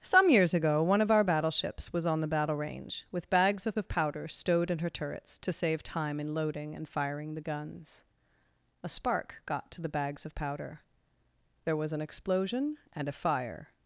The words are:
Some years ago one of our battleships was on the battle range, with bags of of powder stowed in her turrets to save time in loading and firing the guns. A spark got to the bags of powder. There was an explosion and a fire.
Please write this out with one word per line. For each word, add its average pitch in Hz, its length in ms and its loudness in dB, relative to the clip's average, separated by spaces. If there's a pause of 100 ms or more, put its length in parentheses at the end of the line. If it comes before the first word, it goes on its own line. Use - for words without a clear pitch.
Some 381 260 8
years 190 260 8
ago 156 260 4
one 185 180 4
of 214 120 4
our 214 120 6
battleships 160 680 0
was 170 140 0
on 160 140 2
the 156 60 -2
battle 151 280 0
range, 147 560 -8
with 180 180 -6
bags 190 380 2
of - 100 -2
of 202 100 -4
powder 151 400 -2
stowed 170 420 2
in 165 100 -2
her 170 100 -2
turrets - 480 -8
to - 160 -2
save 160 280 -2
time 147 380 -4
in 151 140 -4
loading 151 420 -4
and 156 120 -8
firing 147 460 -4
the 156 80 -8
guns. 151 640 -8 (800)
A 175 60 -4
spark - 560 -2
got - 260 -4
to 170 100 -10
the 160 60 -4
bags 147 380 -4
of 151 100 -10
powder. 147 460 -6 (840)
There 160 140 0
was 156 160 -2
an 151 80 -2
explosion 196 760 0 (180)
and 143 140 -2
a 143 60 -4
fire. 127 560 -2 (160)